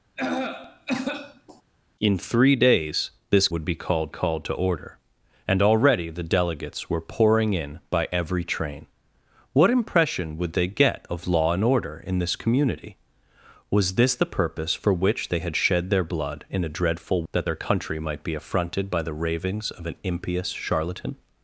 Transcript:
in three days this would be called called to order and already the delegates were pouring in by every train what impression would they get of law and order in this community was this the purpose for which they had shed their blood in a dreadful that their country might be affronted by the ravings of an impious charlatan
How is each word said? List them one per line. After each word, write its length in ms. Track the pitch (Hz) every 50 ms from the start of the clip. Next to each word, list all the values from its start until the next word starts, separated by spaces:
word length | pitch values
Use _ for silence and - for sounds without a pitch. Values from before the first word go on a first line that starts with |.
| _ _ _ - 254 - 247 262 262 - - - - - - _ _ - 262 - - 285 294 - - - - - _ - - - _ _ _ _ _ _ _ _
in 160 | 110 104 101
three 380 | 92 - - - 117 127 139 139
days 560 | 120 127 127 120 87 78 76 - - - - _ _ _ _
this 180 | - 98 - -
would 120 | 87 82 76
be 120 | 87 82
called 360 | - - - 87 80 78 73
called 360 | - - - 85 80 80 78
to 100 | - -
order 420 | - 92 92 90 80 - - - _ _ _ _ _ _ _ _ _ _
and 140 | - - 92
already 480 | 101 104 110 110 123 143 123 90 85 82
the 140 | 78 87 85
delegates 640 | 80 95 90 90 87 82 76 78 73 - - - -
were 220 | 85 82 - -
pouring 420 | - - 113 107 110 110 110 107 101
in 280 | 87 73 71 76 82 _ _
by 180 | - 85 82 -
every 320 | - 87 87 76 92 90 82
train 440 | - - - 82 73 71 71 71 _ _ _ _ _ _ _ _ _ _ _ _ _ _
what 160 | 131 170 208
impression 680 | 254 254 220 - - 175 160 - - - 85 80 78 80
would 140 | 87 82 -
they 140 | 92 90
get 380 | 92 98 - 143 123 80 - - -
of 160 | 87 85 -
law 260 | 90 87 80 80 82 87
and 100 | 92 107
order 400 | 120 135 117 85 78 78 - -
in 100 | - 92
this 180 | 92 87 85 -
community 640 | - - 113 120 135 147 123 80 - - - - _ _ _ _ _ _ _ _ _ _ - - - _ _
was 260 | 101 104 95 90 95
this 200 | 110 120 127 -
the 100 | - 175
purpose 480 | - - - 87 80 - - 80 80 -
for 220 | - - 107 95
which 340 | 87 92 98 110 - - -
they 120 | 87 82
had 140 | 85 85 80
shed 360 | - - - 95 87 87 92
their 120 | 101 95 90
blood 400 | 82 90 78 76 73 73 73 - _
in 160 | - 95 87
a 40 | 80
dreadful 540 | 76 - 87 82 85 85 - - 98 90 82 -
that 140 | - 90 85
their 120 | 85 80
country 440 | - - - 104 92 - - 80 80
might 240 | 78 78 76 73 _
be 100 | 80 78
affronted 560 | 73 - - - 95 87 82 - 98 98 98
by 140 | 92 85 80
the 100 | 80 76
ravings 560 | 78 82 82 82 82 90 95 98 107 104 -
of 160 | - - 80
an 120 | 85 - _ -
impious 460 | 92 87 85 - - 87 90 90 -
charlatan 680 | - - - - 90 80 80 85 90 - - 127 135 - _ _ _ _